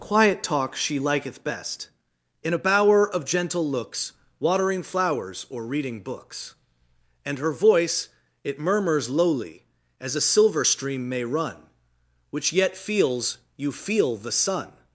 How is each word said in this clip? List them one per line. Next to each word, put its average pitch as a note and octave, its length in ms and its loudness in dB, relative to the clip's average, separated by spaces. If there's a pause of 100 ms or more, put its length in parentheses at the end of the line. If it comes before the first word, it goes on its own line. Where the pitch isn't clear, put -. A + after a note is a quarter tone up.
Quiet G#3 420 4
talk C3+ 320 -2
she - 240 -2
liketh C#3+ 440 -2
best, - 460 -8 (540)
In E3 120 -2
a E3 80 -2
bower G#3 460 6
of D#3+ 200 -4
gentle F3 420 0
looks, - 440 -4 (260)
Watering F#3+ 460 0
flowers, C3+ 680 -2
or A#2+ 140 -6
reading B2+ 360 -4
books. - 540 -12 (720)
And C#3+ 140 -4
her D3+ 140 -2
voice, E3+ 560 4 (360)
it C#3 160 -6
murmurs D#3+ 500 0
lowly, C3 540 0 (360)
As C3+ 140 -6
a D3 60 0
silver F3 440 4
stream C3+ 460 -2
may B2+ 160 -2
run. B2+ 320 -2 (760)
Which C#3+ 220 -4
yet F#3 240 2
feels, C#3+ 640 0 (180)
you C#3 160 -4
feel, D#3+ 460 0
the A2 140 -8
sun. F3 360 -2 (260)